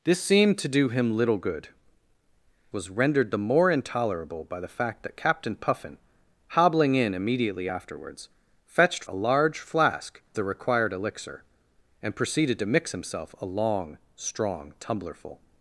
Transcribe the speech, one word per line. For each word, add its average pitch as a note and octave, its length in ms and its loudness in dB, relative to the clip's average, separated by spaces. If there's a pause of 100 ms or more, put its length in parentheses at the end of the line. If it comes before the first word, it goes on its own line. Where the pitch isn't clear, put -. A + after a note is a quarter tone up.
This F3 180 2
seemed G3+ 360 6
to D#3+ 100 -4
do C#3 220 4
him A#2 260 0
little A2+ 220 2
good. E2 320 -6 (1040)
Was F#2 160 -8
rendered B2+ 400 2
the A2+ 80 0
more C#3 320 4
intolerable F#2 760 -2
by F2+ 160 -8
the F2+ 140 -10
fact A#2 300 -4
that - 120 -12
Captain D3+ 380 -2
Puffin, - 440 -4 (520)
hobbling D#3 460 4
in A2+ 180 2
immediately G2 560 -2
afterwards, D2 640 -10 (340)
fetched - 440 2
a F2+ 60 -8
large C3+ 460 0
flask - 600 -2 (140)
the A2 80 -2
required G#2+ 500 0
elixir, F#2+ 520 -8 (580)
and G#2+ 140 -4
proceeded B2+ 420 0
to G#2 80 -2
mix C3+ 240 0
himself F2 500 -10
a G#2 60 -6
long, F#2+ 520 -2 (180)
strong E2 640 -6
tumblerful. E2+ 600 -8 (180)